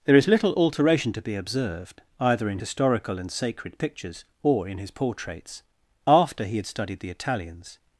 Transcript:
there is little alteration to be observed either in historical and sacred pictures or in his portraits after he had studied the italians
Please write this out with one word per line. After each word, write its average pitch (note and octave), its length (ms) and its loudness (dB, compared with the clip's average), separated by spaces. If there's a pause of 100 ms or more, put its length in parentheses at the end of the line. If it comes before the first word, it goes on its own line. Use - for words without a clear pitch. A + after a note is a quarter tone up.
there C#3 100 8
is C#3 120 8
little G#3+ 280 4
alteration D#3 580 2
to - 80 -8
be G#2+ 140 -6
observed F#2+ 640 -6 (180)
either A#2+ 300 2
in G2 80 -4
historical A2+ 600 -2
and F#2 140 -10
sacred - 460 -8
pictures - 460 -8 (180)
or A#2 260 2
in G2 80 -8
his F#2+ 140 -10
portraits - 720 -8 (440)
after D3+ 380 4
he G#2 120 -4
had G2+ 100 -4
studied G2 340 -8
the F#2 100 -10
italians F2+ 720 -8 (200)